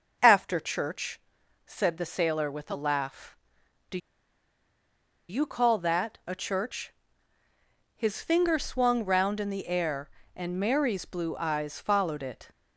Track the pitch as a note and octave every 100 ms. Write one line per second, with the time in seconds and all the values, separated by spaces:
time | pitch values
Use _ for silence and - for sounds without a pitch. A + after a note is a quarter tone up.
0 | _ _ A#3+ G#3+ - E3+ - - D3 -
1 | - - _ _ _ _ - - F#3 E3
2 | E3 - E3 D#3 D3 D3 - C#3+ D3 C#3+
3 | C3+ - - - _ _ _ _ _ F#3
4 | _ _ _ _ _ _ _ _ _ _
5 | _ _ - G#3+ D4 - A#3+ A3 E3 E3+
6 | G#3+ - - F#3 - F#3 A#3+ - - _
7 | _ _ _ _ _ _ _ _ _ _
8 | A3 - - E4+ F4 D#4+ - B3+ B3 A#3+
9 | F#3+ F#3 G3 G#3 G3+ G3 F3 F3+ E3 C#3
10 | C#3+ - - - F3 F3+ G3+ C#4 C#4 G3
11 | - F3 E3 - E3 D3+ D3+ - - G3+
12 | F3+ A#2+ C3 A#2+ - _ _